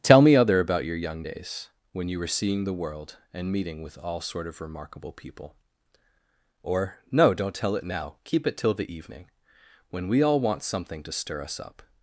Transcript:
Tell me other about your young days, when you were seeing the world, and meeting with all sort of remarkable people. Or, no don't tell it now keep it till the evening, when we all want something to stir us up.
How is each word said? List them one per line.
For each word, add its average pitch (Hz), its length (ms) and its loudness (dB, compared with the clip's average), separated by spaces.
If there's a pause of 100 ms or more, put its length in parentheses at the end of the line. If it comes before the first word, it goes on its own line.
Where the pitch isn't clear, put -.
Tell 135 180 10
me 147 140 10
other 110 240 6
about 87 240 0
your 82 120 -4
young 82 280 -6
days, - 480 -12 (220)
when 90 160 -4
you 90 120 -4
were 85 80 -4
seeing 98 360 0
the 98 100 -2
world, 76 440 -8 (160)
and 90 180 -6
meeting 85 300 -4
with 78 160 -12
all 85 240 -6
sort 85 260 -8
of 82 140 -12
remarkable 76 500 -12
people. - 440 -16 (1080)
Or, 92 360 -2 (120)
no 139 220 6
don't 98 220 -4
tell 104 200 -2
it - 80 -4
now 82 400 -8
keep - 240 -2
it - 100 -4
till 110 160 0
the - 200 -6
evening, 82 360 -14 (600)
when 90 180 -6
we 123 160 4
all 151 160 4
want 107 240 0
something 85 400 -6
to - 80 -12
stir - 300 -8
us - 180 -10
up. - 240 -16 (200)